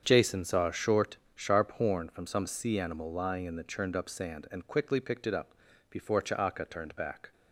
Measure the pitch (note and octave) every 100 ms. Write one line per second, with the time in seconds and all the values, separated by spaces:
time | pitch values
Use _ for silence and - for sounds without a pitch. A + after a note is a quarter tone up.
0 | - B2+ A2 G2 E2+ F#2+ F2 - - G#2+
1 | G#2 - _ - - G2+ G#2 - A#2 F2+
2 | E2 - F2 G#2 F#2 - A#2+ G#2 E2+ D#2+
3 | D#2+ F2 F#2 F#2 F2 E2 D#2+ - F#2+ F2+
4 | - - F2+ D#2+ - G2 - D3+ - C3+
5 | - B2 A2 F#2 - _ - - _ G2
6 | - G#2 - - F#2+ - - E2+ D#2+ -
7 | D#2 - - _ _